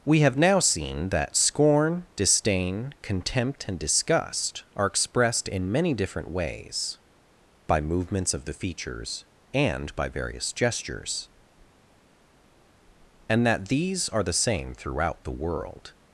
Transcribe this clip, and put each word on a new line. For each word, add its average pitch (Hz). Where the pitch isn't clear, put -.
We 151
have 135
now 180
seen 76
that 80
scorn, 151
disdain, 98
contempt, 117
and 95
disgust -
are 98
expressed -
in 92
many 160
different 98
ways, -
by 80
movements 90
of 69
the 76
features, -
and 78
by 69
various 62
gestures; -
and 117
that 95
these 175
are 107
the 104
same 69
throughout 71
the -
world. 73